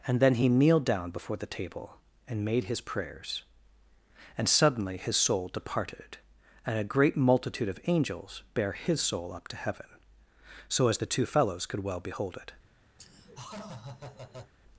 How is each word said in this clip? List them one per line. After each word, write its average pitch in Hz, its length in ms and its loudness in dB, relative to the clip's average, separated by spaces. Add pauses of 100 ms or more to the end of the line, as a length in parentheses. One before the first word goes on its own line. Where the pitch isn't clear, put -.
And 123 120 2
then 131 160 6
he 123 140 4
kneeled 139 360 6
down 90 260 0
before 92 260 -6
the 104 80 -6
table, - 520 -10 (300)
and 107 180 -2
made 113 200 0
his 117 160 -4
prayers, - 640 -8 (920)
and 117 100 0
suddenly 113 500 4
his 107 200 -2
soul 92 320 2
departed, - 680 -6 (480)
and 113 140 -2
a 107 40 -2
great 139 340 4
multitude 127 500 2
of 92 200 -6
angels 101 560 -2 (100)
bare 101 180 0
his 156 300 -2
soul 90 320 -2
up 87 160 -12
to - 80 -10
heaven, - 280 -6 (840)
so 131 180 4
as 107 120 2
the 110 60 0
two - 200 0
fellows 101 400 0
could 101 180 -6
well 92 160 -4
behold 92 380 -6
it. - 160 -16 (2250)